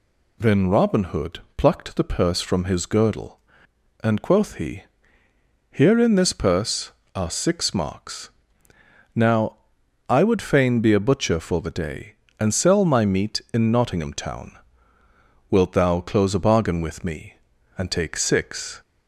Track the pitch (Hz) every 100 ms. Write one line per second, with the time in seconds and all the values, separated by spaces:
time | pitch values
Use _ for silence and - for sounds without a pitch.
0 | _ _ _ _ 113 101 92 104 208 120
1 | 92 80 78 - - - 165 - - -
2 | - - 87 90 - 92 90 90 - 107
3 | 110 92 55 - _ _ _ _ _ _
4 | 110 107 - 190 202 - 76 98 - _
5 | _ _ _ _ _ _ _ - 147 233
6 | 233 196 185 - 101 90 110 - - _
7 | _ 98 87 - - 170 - 92 71 -
8 | - - - _ _ _ _ _ _ _
9 | _ 113 113 113 110 _ _ _ _ _
10 | - 127 202 110 - 143 131 120 110 104
11 | 107 139 - 82 - 87 80 85 76 64
12 | - _ _ _ 107 - 175 202 185 127
13 | 104 95 104 - - 117 113 120 120 90
14 | 73 - - 60 - - _ _ _ _
15 | _ _ _ _ _ 101 92 98 90 87
16 | - 107 98 95 107 113 101 85 80 -
17 | 90 78 104 _ _ _ _ - 90 -
18 | 78 - - 117 - - - - _ _